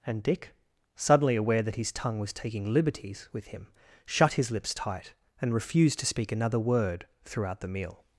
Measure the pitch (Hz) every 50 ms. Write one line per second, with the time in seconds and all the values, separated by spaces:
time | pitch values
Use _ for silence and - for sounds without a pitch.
0 | _ - 113 110 104 139 180 - - - _ _ _ _ _ _ _ _ _ -
1 | - - 147 143 147 135 120 110 107 113 113 113 107 110 104 123 113 - - -
2 | - 123 110 107 104 101 - - - 120 110 104 98 104 117 151 165 151 - -
3 | - 98 - - - - - 113 - - - 98 95 - _ _ - - - -
4 | _ - - - 160 151 - - 127 117 117 104 - - - - - 110 95 92
5 | - - - _ _ _ _ _ - 123 117 113 - - - 165 165 147 - -
6 | - - - - 113 - 113 110 113 113 113 117 110 120 123 120 107 92 87 87
7 | - _ _ _ _ - - 117 104 92 92 _ - 92 95 98 92 85 87 -
8 | _ _ _